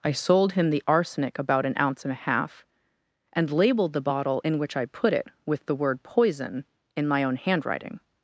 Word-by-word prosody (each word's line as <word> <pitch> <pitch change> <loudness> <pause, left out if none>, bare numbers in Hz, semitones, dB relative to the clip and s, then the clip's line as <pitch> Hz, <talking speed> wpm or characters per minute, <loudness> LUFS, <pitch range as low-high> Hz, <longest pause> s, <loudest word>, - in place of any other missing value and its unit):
I 150 - +1
sold 190 +7 +4
him 175 -3 +2
the 150 -2 0
arsenic 155 -3 +1
about 135 -1 +1
an 135 - -2
ounce 135 -2 0
and 135 - -3
a - - -5
half - - -2 0.7
and 165 -2 0
labeled 190 - +3
the 145 - -1
bottle 135 -1 -1
in 155 -1 +1
which 150 -1 -4
I 130 -3 -1
put - - 0
it - - -2 0.2
with 150 -2 -3
the 150 - -1
word 135 -2 -1
'Poison' 150 - 0 0.3
in 150 -1 -1
my 140 -1 +2
own 130 -1 0
handwriting. 180 0 -2
145 Hz, 205 wpm, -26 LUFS, 135-165 Hz, 0.7 s, sold